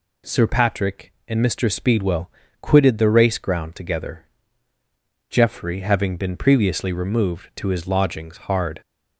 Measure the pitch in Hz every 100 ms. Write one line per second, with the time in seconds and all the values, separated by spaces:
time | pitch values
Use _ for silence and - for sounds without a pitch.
0 | _ _ - - 113 127 120 - 98 -
1 | - _ - 113 120 - 113 - 131 113
2 | 95 85 90 _ _ _ - 147 139 110
3 | 110 113 117 - - 87 80 - 87 82
4 | 80 82 _ _ _ _ _ _ _ _
5 | _ _ _ - 117 - 87 92 95 98
6 | 98 90 95 90 135 139 98 85 95 90
7 | 92 113 98 87 - - 98 90 85 95
8 | 95 80 82 - - 95 85 80 _ _
9 | _